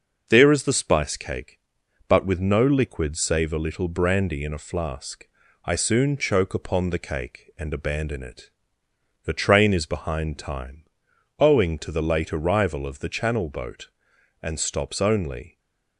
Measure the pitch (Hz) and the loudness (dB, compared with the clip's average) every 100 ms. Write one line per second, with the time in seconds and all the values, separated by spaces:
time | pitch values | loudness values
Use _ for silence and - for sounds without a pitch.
0 | _ _ _ 156 143 147 - 127 - 82 | _ _ _ 6 8 6 0 -4 2 0
1 | 73 - - 65 - _ _ _ _ _ | 0 -8 -8 -10 -10 _ _ _ _ _
2 | _ 92 95 90 95 101 135 139 120 - | _ 2 4 -2 2 2 4 2 0 -2
3 | 78 78 - 80 80 80 80 - 90 85 | -4 -4 -2 0 0 -2 -6 -4 -4 0
4 | 87 95 95 76 76 76 - 90 80 65 | 0 0 -2 -4 -6 -8 -8 -6 -6 -8
5 | - - - _ _ _ - 87 - 113 | -14 -18 -20 _ _ _ -6 -4 2 2
6 | 143 139 - 95 95 101 - 92 90 85 | 2 0 0 0 0 -4 -2 -2 0 -2
7 | - 69 62 - _ - 76 73 73 76 | -4 -8 -8 -14 _ -10 -6 -4 -4 -4
8 | 76 69 64 - - _ _ _ _ _ | -4 -8 -10 -16 -20 _ _ _ _ _
9 | _ _ - - - 101 107 92 76 80 | _ _ -8 -2 6 6 6 4 0 -6
10 | - 80 80 73 - 67 65 73 _ _ | -4 -4 -4 -6 -8 -10 -10 -16 _ _
11 | _ _ _ _ 151 139 87 78 - 80 | _ _ _ _ 4 6 4 -2 -4 -2
12 | 78 80 80 82 82 101 95 73 69 67 | 0 0 -2 -2 0 2 0 -2 -8 -8
13 | 85 - 113 117 80 73 60 53 - _ | -8 -4 -2 -2 -4 -8 -10 -12 -20 _
14 | _ _ _ _ 85 78 - - 69 - | _ _ _ _ -8 -4 -4 -4 -6 -2
15 | 101 110 78 62 65 _ _ _ _ | 0 0 -2 -8 -12 _ _ _ _